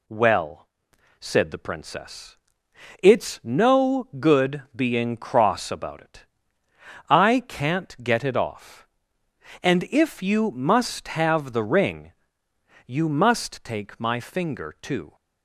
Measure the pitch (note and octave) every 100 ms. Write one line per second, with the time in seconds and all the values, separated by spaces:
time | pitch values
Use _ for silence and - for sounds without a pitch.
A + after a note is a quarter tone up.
0 | _ G#2+ A#2 G#2 D#2 D#2 _ _ _ _
1 | _ _ - - E2 F2+ - E2 - -
2 | C#2 - - _ _ _ _ _ - -
3 | F#3 C3+ - - A2+ C3+ A#3+ C4+ C4 C4+
4 | A3 C3+ C#3+ C#3 C3+ C#3+ - G#2+ B2 A#2+
5 | A#2+ A#2 - B2+ G#2 F2 - F2 D#2 D2
6 | - - _ _ _ _ _ _ - -
7 | _ D#3 G3+ B3 - - C#3+ F3+ - -
8 | A#2+ A#2 C#3 A#2+ E2 - - - _ _
9 | _ _ _ _ - - F3+ F3+ F#3 C4+
10 | D#4+ - F#3 G#3+ A3 B2 C#3 A#3 A#3 -
11 | - D#3 D#3+ D#3+ C#3 A#2 G#2+ F3+ C3+ D#2+
12 | D#2 _ _ _ _ _ _ _ - C3
13 | D#3+ C#3+ G#3+ A3+ - - - G#2+ G2+ -
14 | A#2 A#2+ - F#3 E3+ G2+ D#2 - - B2+
15 | D2 _ _ _